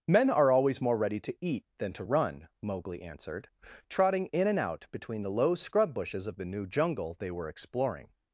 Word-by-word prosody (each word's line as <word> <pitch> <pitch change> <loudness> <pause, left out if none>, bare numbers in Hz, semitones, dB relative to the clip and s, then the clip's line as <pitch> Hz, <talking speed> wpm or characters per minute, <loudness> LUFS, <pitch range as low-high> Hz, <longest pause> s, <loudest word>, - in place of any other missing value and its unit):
Men 215 +10 +7
are 145 -3 +7
always 130 +1 +5
more 120 -2 +3
ready 105 -1 0
to - - -6
eat 175 -4 -2
than - - -4
to - - -9
run, 75 +3 0
Mowgli 95 -4 -6
answered, 85 -4 -10 0.4
trotting 190 0 +3
in 185 +6 +2
and 210 -2 +3
out - - -3
between 110 -3 -7
the 95 - -4
low 140 - +3
scrub 205 0 +2
bushes 95 -3 -5
of 110 - -7
the 95 - -7
new 100 +2 -5
Jungle 105 - -1
they 95 -3 -5
were 85 -3 -6
exploring. - - -3
115 Hz, 200 wpm, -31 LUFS, -, 0.4 s, Men